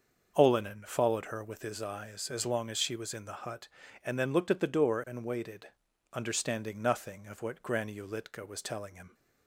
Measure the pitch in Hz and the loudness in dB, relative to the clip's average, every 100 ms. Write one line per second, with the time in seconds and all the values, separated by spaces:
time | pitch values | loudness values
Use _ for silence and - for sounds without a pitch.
0 | _ _ _ - 139 120 101 107 104 - | _ _ _ 8 8 8 0 -10 -2 4
1 | 117 113 - 110 107 104 113 104 107 101 | 4 4 -2 -8 -8 -8 -8 -6 -6 -6
2 | 107 104 - 123 120 120 113 110 - 113 | -10 -8 -6 -2 0 0 0 -2 -2 -2
3 | 113 113 104 - 120 120 - - - - | -6 -8 -10 -8 -8 -10 -14 -20 -20 -10
4 | - 127 131 151 180 185 160 156 139 113 | -4 0 2 2 2 0 2 4 4 4
5 | 127 123 117 123 113 104 - _ _ _ | -2 -6 -4 -4 -4 -10 -18 _ _ _
6 | _ 120 110 - - 113 110 101 113 120 | _ -6 -2 0 0 -2 -4 0 2 2
7 | - 98 101 107 113 127 - 113 107 104 | -2 -12 -14 -6 -6 -6 0 0 0 -6
8 | 98 110 - - 101 101 - 110 101 90 | -4 -6 -6 -12 -10 -8 -6 -6 -6 -12
9 | 90 _ _ _ | -20 _ _ _